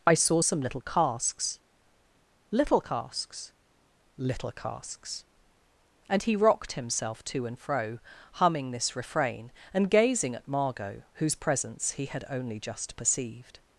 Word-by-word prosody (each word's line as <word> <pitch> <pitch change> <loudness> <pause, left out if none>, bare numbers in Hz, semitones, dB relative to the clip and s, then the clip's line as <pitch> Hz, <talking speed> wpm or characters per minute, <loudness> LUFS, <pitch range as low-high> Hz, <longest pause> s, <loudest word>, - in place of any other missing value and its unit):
I 170 -1 +9
saw 165 +1 +6
some 165 -2 +4
little 130 +1 -4
casks, 130 -3 +1 0.9
little - - +5
casks, - - -6 0.6
little 130 -2 -4
casks" - - -8 0.8
And 195 0 +3
he 220 -2 +2
rocked 220 +1 +5
himself 120 -4 -3
to 130 -4 -3
and 120 +2 -8
fro, 120 -6 -3 0.4
humming 155 -8 +3
this 120 0 -1
refrain, 120 -1 -2 0.2
and 190 0 +3
gazing 220 - +5
at 115 - -12
Margot, 130 -7 -3
whose 155 -2 +1
presence 125 -7 0
he 140 - -5
had 135 -1 -7
only 125 -5 -5
just 115 0 -7
perceived. 120 0 0
130 Hz, 130 wpm, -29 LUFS, 120-160 Hz, 0.9 s, I